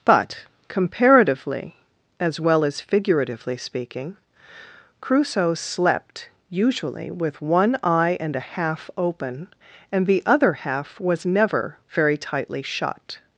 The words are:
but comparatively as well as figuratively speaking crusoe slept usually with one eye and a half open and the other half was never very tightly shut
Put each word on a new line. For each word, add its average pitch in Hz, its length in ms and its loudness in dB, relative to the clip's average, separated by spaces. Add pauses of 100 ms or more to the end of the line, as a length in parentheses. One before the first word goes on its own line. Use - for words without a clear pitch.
but 117 400 2 (220)
comparatively 185 1080 2 (420)
as 165 200 -2
well 160 240 4
as 143 180 -4
figuratively 135 760 -2
speaking 127 600 -10 (840)
crusoe 214 540 0
slept - 720 -2 (200)
usually 160 640 -2
with 170 300 -6
one 185 420 2
eye 170 360 2
and 156 160 -4
a 131 60 -4
half 160 560 -6
open 170 520 -6 (420)
and 190 160 2
the 196 180 2
other 247 280 4
half 139 460 -6
was 180 260 -2
never 185 520 0 (120)
very 151 280 2
tightly 139 460 -6
shut - 560 -8 (180)